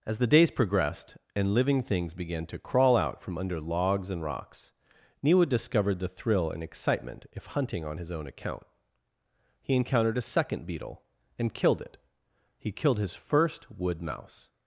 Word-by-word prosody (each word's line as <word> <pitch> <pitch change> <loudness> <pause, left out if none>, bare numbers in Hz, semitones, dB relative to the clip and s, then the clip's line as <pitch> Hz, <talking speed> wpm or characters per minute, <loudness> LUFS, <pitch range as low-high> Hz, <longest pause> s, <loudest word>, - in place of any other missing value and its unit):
As 110 0 -3
the 125 - +2
days 155 +6 +8
progressed, 95 - 0 0.2
and 100 0 +1
living 130 +3 +3
things 90 -6 -2
began 85 -2 -5
to - - -8
crawl 130 -2 +5
out - - -1
from 90 -5 -7
under 90 -3 -3
logs 90 +4 0
and 90 -4 -4
rocks, 75 -5 -8 0.5
Neewa 175 +4 +6
discovered 115 -6 +1
the 90 - -2
thrill 95 -2 0
and 80 +1 -7
excitement 65 -5 -3
if - - -11
hunting 125 - -3
on 75 +2 -6
his 85 -1 -9
own 80 -4 -6
account. 70 - -8 0.9
He 135 - 0
encountered 120 -3 +2
a 125 - +1
second - - -1
beetle, - - -8 0.3
and 115 -2 -1
killed - - +2
it. - - -17 0.6
He - - -4
killed 125 +1 +1
his 100 -4 -3
first 155 -3 +1
wood 90 -4 -3
mouse. 80 -5 -9
100 Hz, 170 wpm, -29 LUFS, 85-125 Hz, 0.9 s, days